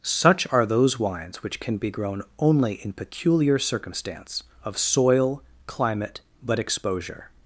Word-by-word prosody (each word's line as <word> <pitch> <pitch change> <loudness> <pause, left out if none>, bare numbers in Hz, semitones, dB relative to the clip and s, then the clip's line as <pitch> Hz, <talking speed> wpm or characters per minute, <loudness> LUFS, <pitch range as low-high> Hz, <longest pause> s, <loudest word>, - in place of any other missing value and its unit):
Such 170 +2 +5
are 120 -3 +5
those 125 +4 +3
wines 90 -5 -5
which - - -6
can 110 - -4
be 105 +1 -4
grown 100 -1 -5 0.2
only 140 -10 +3
in 105 - -7
peculiar 150 - +1
circumstance 135 - -5 0.2
of - - -8
soil, 130 +1 +3 0.2
climate, 110 -5 -3 0.2
but - - -1
exposure. 90 -2 -4
120 Hz, 135 wpm, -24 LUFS, 105-135 Hz, 0.2 s, Such